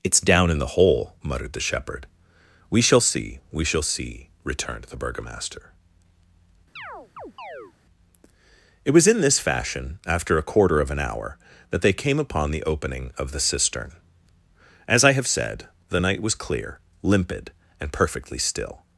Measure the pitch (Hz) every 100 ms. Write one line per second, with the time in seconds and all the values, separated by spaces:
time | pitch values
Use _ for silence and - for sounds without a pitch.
0 | 95 - - 90 87 73 62 - 92 62
1 | - - 73 64 60 64 - 60 - 60
2 | - _ _ _ _ _ _ 110 120 127
3 | - - 52 53 _ 78 80 78 73 -
4 | 62 55 - _ - 65 - 55 57 62
5 | 62 60 57 57 - - - _ _ _
6 | _ _ _ _ _ _ _ - 659 440
7 | 277 - 440 - 214 147 104 _ _ _
8 | _ _ - _ _ _ _ _ - 156
9 | 175 233 143 - - 64 - 65 64 82
10 | - 82 - 80 - 110 95 78 67 71
11 | 64 55 55 - - - _ 104 104 90
12 | 143 143 139 78 76 78 - 76 - 64
13 | 65 - 65 71 - 69 - 64 57 -
14 | _ _ _ _ _ _ _ _ - 120
15 | 139 135 123 - 57 52 - _ _ 90
16 | 92 - 107 - - 64 - - _ _
17 | 92 101 90 - - _ _ _ 73 -
18 | 85 60 - 58 - - - - _